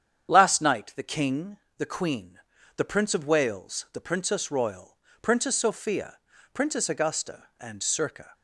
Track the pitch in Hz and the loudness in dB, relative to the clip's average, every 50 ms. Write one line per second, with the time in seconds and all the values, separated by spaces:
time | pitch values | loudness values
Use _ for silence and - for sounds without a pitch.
0 | _ _ _ _ _ - 156 185 196 175 - - 156 147 131 110 - - - - | _ _ _ _ _ 6 8 8 8 8 4 2 2 2 2 2 -4 -12 -12 -12
1 | 127 - - 160 147 135 131 143 170 202 208 _ _ _ _ _ 147 - - - | -10 -6 -4 -2 -2 0 -2 -4 -6 -8 -14 _ _ _ _ _ -8 -6 -4 -4
2 | 185 165 139 110 90 87 90 - _ _ _ _ - - _ - - - - 202 | -2 -2 -2 -4 -8 -16 -20 -20 _ _ _ _ -20 -18 _ -4 -4 0 2 0
3 | 214 202 - 185 139 143 160 151 139 117 104 95 90 - - - - _ - 123 | 2 2 0 -2 2 4 4 4 4 2 0 -4 -10 -10 -12 -12 -12 _ -14 -12
4 | _ - 165 - - - 208 180 - - 143 135 120 107 95 92 92 - _ _ | _ -4 -4 -4 -2 -2 -2 -4 -4 -2 0 0 0 0 -2 -8 -18 -20 _ _
5 | _ _ _ _ - - 233 240 - 277 220 - - 220 180 - - 220 202 131 | _ _ _ _ 0 0 2 2 2 0 -2 0 0 0 -2 -2 -4 -2 -2 -2
6 | 80 - - _ _ _ _ - - _ _ - 277 302 - 254 - - 156 131 | -4 -8 -14 _ _ _ _ -20 -20 _ _ -2 -2 -2 0 -2 -2 -2 0 0
7 | 156 160 147 - - - 110 - - _ _ _ 123 117 107 101 - - - - | 0 0 0 -4 -6 -8 -12 -16 -20 _ _ _ -14 -14 -10 -6 -4 -4 -2 -2
8 | 156 131 _ - - - - _ | -2 -4 _ -12 -20 -20 -20 _